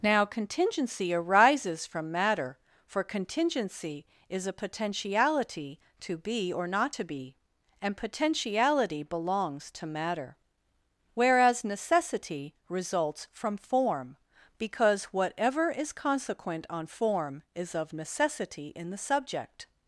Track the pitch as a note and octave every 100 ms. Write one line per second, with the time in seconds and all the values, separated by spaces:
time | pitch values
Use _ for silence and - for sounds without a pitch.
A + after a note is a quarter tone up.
0 | G#3 G#3 G#3 - G#3 - F#4+ G#4+ B3+ -
1 | F3+ E3+ E3+ G3 A#3+ D4 F#3+ D#3+ - E3+
2 | D#3+ E3+ G3+ G3+ B2+ C#3+ _ _ _ G3+
3 | F#3+ G#3 F#3 - E4 D4 G3 - D#3+ D3
4 | - _ _ F#3 F#3 F3+ G3 - G#3+ G3
5 | G3+ G3+ C#4 D4+ A#3 - C#3+ D3 _ _
6 | - E3 G3+ A#3 F3+ F3 F3 G3 B3+ -
7 | F3 C#3 C3 _ _ _ _ _ G3+ G3+
8 | A3+ - D#4 D#4 A#3 G#3 C4 D4+ G#3 D3+
9 | D3+ E3+ E3+ G3 F3+ C#3+ - - D#3+ D#3
10 | E3 E3+ B2+ - _ _ _ _ _ _
11 | _ - B3 B3+ B3 A#3+ G#3 G3+ - E4+
12 | E4+ G#3+ - D3 C#3+ _ _ F3+ F3 F#3
13 | D3+ - - - A3 G#3 - B3+ B3+ D3+
14 | B2+ C#3 _ _ - _ A3+ - A3 G3+
15 | - F#3+ F#3 - A#3 C#4+ E4 - D4+ -
16 | D4 C#4 - G3 - D#3+ - E3 D#3+ -
17 | A3+ G3 D3 C#3+ _ F3 F3 E3 D#3 D#3
18 | D#3 - D4 - F#3 - D3 - E3+ G3
19 | - C#4+ C4 D#3 A2 - - _